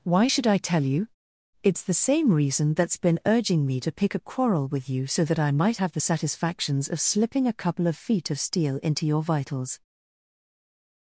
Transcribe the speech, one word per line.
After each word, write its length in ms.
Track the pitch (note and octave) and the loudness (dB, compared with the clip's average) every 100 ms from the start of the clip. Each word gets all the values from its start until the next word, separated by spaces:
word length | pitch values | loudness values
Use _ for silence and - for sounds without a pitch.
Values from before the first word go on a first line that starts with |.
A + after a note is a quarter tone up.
"Why 240 | F#3 F3+ | 2 2
should 220 | B3 - B3 | 4 2 2
I 100 | G3 | 2
tell 260 | - E3+ | 2 0
you? 240 | C3+ C#3 A3 _ _ _ _ _ | 2 0 -2 _ _ _ _ _
It's 220 | G3+ F3 | 0 0
the 100 | - | -2
same 380 | F3 - D4+ D4+ | -2 2 2 4
reason 420 | D#3 C#3 - D3+ | 4 2 2 0
that's 220 | D#3 E3+ | 2 0
been 240 | - F3 E3 | 0 0 2
urging 400 | - A#3 G#3 E3+ | 2 0 2 0
me 160 | C#3 C3 | 0 -2
to 100 | D#3+ | -4
pick 240 | - G3 | -2 -2
a 40 | - | -2
quarrel 500 | - - B3+ F3 C3+ | -8 -2 0 0 0
with 200 | C3+ C3 | -4 -4
you 180 | C3 C3+ | -4 -2
so 180 | - | -2
that 140 | D#3 E3 | 0 2
I 120 | D3 | 2
might 280 | C#3+ F#3+ A3+ | 2 2 0
have 160 | F#3+ | -4
the 80 | D#3 | -2
satisfactions 880 | - D#3+ D3 - E3 E3+ - C#3 C#3 | -2 -2 -2 -2 -4 -4 -4 -2 -2
of 120 | D#3+ | -4
slipping 460 | - G#3 A3+ C#4 B3+ | -2 0 0 0 -2
a 60 | |
couple 340 | - F3+ E3 E3+ | -2 -4 0 -2
of 100 | D#3 | -2
feet 320 | - G#3 - | -2 -2 -2
of 120 | C#3+ | -6
steel 380 | - F#3 D3+ C3+ | -4 -2 -2 0
into 240 | D#3+ D3 D#3 | -2 0 0
your 160 | D3+ | 0
vitals. 560 | D#3+ D3+ C3 C3+ C3 - _ _ _ _ _ _ _ _ _ _ _ _ | 0 -2 -2 -6 -6 -10 _ _ _ _ _ _ _ _ _ _ _ _